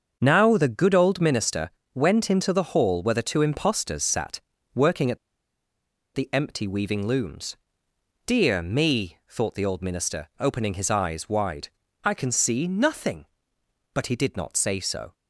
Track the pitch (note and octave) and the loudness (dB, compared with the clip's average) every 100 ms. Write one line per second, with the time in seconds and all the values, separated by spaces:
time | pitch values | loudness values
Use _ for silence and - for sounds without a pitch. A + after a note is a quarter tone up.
0 | _ _ B2+ E3+ A3 A3 C#3+ G#2+ F#3+ F#3 | _ _ 4 6 6 4 2 2 4 6
1 | F3+ F#3+ D#3+ B2 - E2 D#2+ _ _ C3 | 4 4 2 2 0 -4 -6 _ _ 0
2 | D3+ A3 - F#3+ F#3+ F3+ F3 E3+ G#2+ F2 | 2 2 2 0 2 -2 0 2 2 2
3 | G2 A2+ - D#3 D3+ D3 F#3+ G#3+ - D2+ | 0 0 0 0 0 2 -2 -2 -4 -4
4 | - - D2 - _ _ _ A#2 D3 F3 | -2 -2 -4 -12 _ _ _ 0 0 2
5 | A#2+ A2+ _ _ _ _ _ _ _ _ | -2 -4 _ _ _ _ _ _ _ _
6 | _ - C3 C3+ D3+ - G2+ G2+ G2+ G#2 | _ -6 -2 -2 -2 -4 -4 -2 -2 -2
7 | G2+ C3 F#2 C#2+ - - _ _ _ _ | 0 0 -2 -8 -14 -14 _ _ _ _
8 | _ _ - B3 D#3 F#2 E2+ B2 D#3+ B2 | _ _ 0 2 4 2 0 0 2 0
9 | F#2 - _ - A2 - G2 F#2 F#2 F2 | -4 -12 _ -4 -4 0 -2 -2 -4 -4
10 | - D#2+ D2 _ C#3 C3 A2 F#2 F#2+ G#2+ | -6 -6 -12 _ -2 -2 -4 -4 -2 0
11 | F2+ D#2+ - G#2 G2 D2 - _ _ _ | -2 -6 -4 -2 -2 -6 -14 _ _ _
12 | G#3 G#3 B2+ A#2+ - A#2+ F3 F#3+ D4 - | -4 -2 -2 0 0 0 -2 0 0 0
13 | - E2+ - _ _ _ _ _ _ - | -6 -8 -16 _ _ _ _ _ _ -6
14 | - A#2+ C#3 - D#2+ - G#2+ G2 - - | -4 -2 -2 -2 -4 -2 -2 -2 -4 -6
15 | A1 _ | -10 _